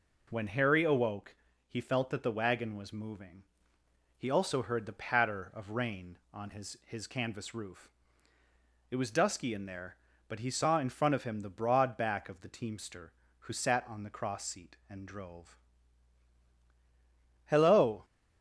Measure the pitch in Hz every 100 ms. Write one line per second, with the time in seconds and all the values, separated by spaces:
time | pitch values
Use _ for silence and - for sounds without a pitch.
0 | _ _ _ 113 107 117 135 156 165 139
1 | 117 101 - _ _ _ _ 120 - 131
2 | 131 135 127 107 117 120 113 104 98 107
3 | 110 104 95 92 - _ _ _ _ _
4 | _ _ 123 151 185 135 113 120 104 -
5 | - 123 113 101 90 110 101 113 120 95
6 | 90 87 _ 107 101 107 101 - - 113
7 | 101 131 117 101 - 117 98 87 - _
8 | _ _ _ _ _ _ _ _ _ 127
9 | 123 160 202 - 127 104 98 90 92 -
10 | _ _ _ 110 123 - 156 160 127 -
11 | 147 135 123 107 101 90 113 127 131 113
12 | 110 101 - 92 92 - 117 107 - 90
13 | 82 _ _ _ - 113 131 123 - 107
14 | 104 - 110 101 - 95 85 - _ 98
15 | 95 101 90 87 85 - _ _ _ _
16 | _ _ _ _ _ _ _ _ _ _
17 | _ _ _ _ _ 151 160 208 127 101
18 | - _ _ _